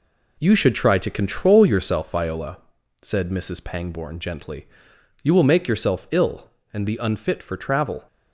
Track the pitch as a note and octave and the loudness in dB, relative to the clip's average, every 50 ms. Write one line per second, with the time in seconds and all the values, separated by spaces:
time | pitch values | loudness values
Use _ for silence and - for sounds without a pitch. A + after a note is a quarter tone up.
0 | _ _ _ _ _ _ _ - C#3+ F3+ A3 - - C3 G#2+ - - A#2+ G2 F#2+ | _ _ _ _ _ _ _ -2 4 4 4 6 4 2 2 4 2 2 2 2
1 | - G2 - - G2+ - - - - F#3 G3+ A3 G#3+ D#3 A2 F#2 - - F2+ D#2 | 0 -4 -4 -4 -4 -4 -4 0 4 6 6 8 6 6 4 0 0 0 -2 -2
2 | D#2 - - F2 E2+ E2 D#2+ D#2+ D2+ D2 D2+ - _ _ _ _ _ _ _ _ | -4 -4 -4 -4 -4 -4 -4 -6 -8 -10 -12 -16 _ _ _ _ _ _ _ _
3 | - - - G2 F2+ F2 F#2+ F2+ - - F2 - _ - - F2 F2 F2 E2 E2 | -8 -4 -4 -2 -2 -2 -4 -6 -4 -6 -10 -10 _ -10 -8 -8 -8 -8 -8 -8
4 | D#2+ D2 E2 E2+ - F#2 E2+ D2 - - D2+ C#2 - _ _ _ _ _ _ _ | -10 -10 -10 -10 -8 -8 -10 -10 -10 -12 -12 -12 -14 _ _ _ _ _ _ _
5 | _ _ _ _ _ C#3 E3+ F#3+ D3+ C3 D#3 F3+ F3+ - A2+ - - G#2+ F#2 - | _ _ _ _ _ 2 4 4 6 6 4 2 2 0 -2 0 0 -2 -2 -2
6 | - - - F3+ E3 - B1+ - - _ _ _ _ _ - G#2+ G2+ G2+ A2 A2+ | -4 -2 0 0 0 0 -2 -10 -16 _ _ _ _ _ -8 -6 -4 -4 -4 -2
7 | A#2 A2 A2 - - - F3+ - - - F#2+ - - - C3+ C#3+ D3+ A#2+ E2+ C2+ | -2 -4 -4 -2 -2 -4 -4 -4 -6 -10 -10 -8 -4 -2 -2 -2 -2 -4 -6 -10
8 | - _ _ _ _ _ | -12 _ _ _ _ _